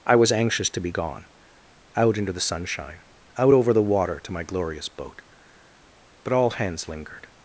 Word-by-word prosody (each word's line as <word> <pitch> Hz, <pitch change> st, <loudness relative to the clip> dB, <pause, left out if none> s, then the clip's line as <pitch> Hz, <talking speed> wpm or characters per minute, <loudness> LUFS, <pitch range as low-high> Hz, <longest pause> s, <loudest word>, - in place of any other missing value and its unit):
I 125 Hz, -, +5 dB
was 115 Hz, 0 st, +7 dB
anxious 110 Hz, -4 st, +1 dB
to -, -, -5 dB
be 90 Hz, -1 st, -5 dB
gone, -, -, -6 dB, 0.7 s
out 115 Hz, -2 st, +4 dB
into 100 Hz, -2 st, -2 dB
the 90 Hz, -, -9 dB
sunshine, 85 Hz, 0 st, -4 dB, 0.4 s
out 130 Hz, +3 st, +7 dB
over 125 Hz, -3 st, +6 dB
the 110 Hz, -2 st, +4 dB
water 100 Hz, -4 st, 0 dB
to -, -, -12 dB
my 85 Hz, -2 st, -6 dB
glorious 80 Hz, -3 st, -6 dB
boat. -, -, -15 dB, 1.0 s
But 130 Hz, -, -2 dB
all 125 Hz, -1 st, +4 dB
hands 90 Hz, -7 st, -5 dB
lingered. 75 Hz, -1 st, -13 dB
100 Hz, 175 wpm, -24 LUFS, 90-115 Hz, 1.0 s, was